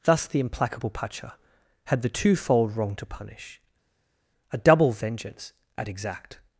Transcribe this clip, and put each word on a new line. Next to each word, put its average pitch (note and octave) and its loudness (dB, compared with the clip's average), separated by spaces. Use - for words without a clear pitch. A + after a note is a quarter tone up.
Thus E3 2
the D3 -2
implacable B2 -4
pacha - -10
had B2+ 0
the B2 -2
twofold A#2 2
wrong G#2+ -2
to - -10
punish, - -14
a B2 -6
double D#3 6
vengeance - -8
at - -6
exact. G2 -10